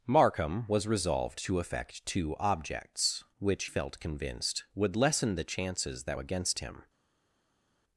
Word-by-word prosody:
Markham 115 +3 +5
was 105 0 +2
resolved 100 -6 +1
to 90 - +1
effect 85 - -6
two 75 0 -1
objects, 95 -9 +1 0.2
which, 100 -2 +1
felt - - -4
convinced, 70 -5 -3
would 100 0 +1
lessen 135 -4 +4
the 80 - -2
chances 85 -10 -3
that 70 -3 -4
against 90 +7 0
him. - - -11
90 Hz, 130 wpm, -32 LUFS, 75-105 Hz, 0.2 s, Markham